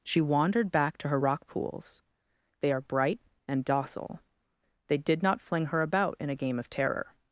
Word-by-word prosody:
She 170 Hz, -, +3 dB
wandered 160 Hz, +9 st, +3 dB
back 155 Hz, -2 st, +2 dB
to -, -, -4 dB
her 140 Hz, -1 st, +2 dB
rock 140 Hz, +2 st, +1 dB
pools; -, -, -7 dB, 0.6 s
they 145 Hz, -, +3 dB
are 130 Hz, -, 0 dB
bright 135 Hz, 0 st, 0 dB, 0.3 s
and 135 Hz, -1 st, -1 dB
docile; 140 Hz, 0 st, -2 dB, 0.7 s
they 145 Hz, -, +3 dB
did 160 Hz, +3 st, +1 dB
not 190 Hz, 0 st, +3 dB
fling 165 Hz, -3 st, -1 dB
her 160 Hz, +2 st, +1 dB
about 190 Hz, +5 st, +1 dB
in 145 Hz, -, -4 dB
a 140 Hz, -, -2 dB
game 130 Hz, -2 st, -2 dB
of 120 Hz, -, -8 dB
terror. -, -, -1 dB
145 Hz, 190 wpm, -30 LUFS, 135-165 Hz, 0.7 s, She